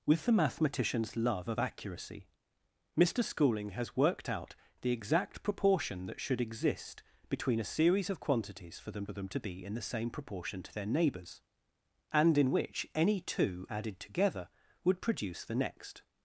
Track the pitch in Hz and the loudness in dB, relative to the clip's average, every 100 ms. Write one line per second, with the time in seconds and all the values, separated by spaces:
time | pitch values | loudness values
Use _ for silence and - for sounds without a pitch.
0 | - 151 - 220 147 - 151 - 110 120 | 4 2 4 4 4 2 0 2 0 0
1 | 110 113 117 95 101 107 120 - 104 87 | -2 0 0 0 -2 -2 -2 -4 -8 -8
2 | - 92 - _ _ _ _ _ _ - | -8 -12 -14 _ _ _ _ _ _ 2
3 | 170 - - - 143 107 104 98 120 - | 2 2 -4 2 2 4 -2 -4 -4 2
4 | 151 - - 98 - - _ _ 123 123 | 2 2 -4 -4 -6 -16 _ _ -2 -2
5 | 101 160 208 - - - 196 190 - 90 | 2 2 2 -4 -4 2 2 2 -2 -4
6 | 92 - - 123 113 113 151 - - - | -4 -6 -2 -2 -2 0 0 0 -8 -16
7 | _ _ - 131 - 113 104 - 165 196 | _ _ -6 -2 0 0 0 2 4 4
8 | 190 185 - 120 101 95 85 - - 101 | 0 -4 0 0 0 -10 -12 -10 -8 -4
9 | 101 98 95 - 98 90 101 113 - 113 | -4 -4 -4 -4 -4 -6 -6 -6 -4 -4
10 | 117 131 139 95 - 95 - 107 101 139 | -4 -6 -6 -8 -6 -8 -8 -6 -2 2
11 | 160 87 87 - _ _ _ _ _ _ | 2 0 -12 -18 _ _ _ _ _ _
12 | _ 151 165 147 131 165 - - - 156 | _ 4 6 6 4 2 -2 -6 -6 0
13 | 170 208 - - 120 90 - 107 107 98 | 2 2 -2 0 0 0 -6 -4 -4 -8
14 | - 170 196 101 87 _ _ _ 180 180 | -8 0 0 0 -10 _ _ _ 0 0
15 | - 208 92 87 - 117 113 - - - | -2 -2 -4 -6 -4 -2 -2 -4 -18 -18
16 | _ _ | _ _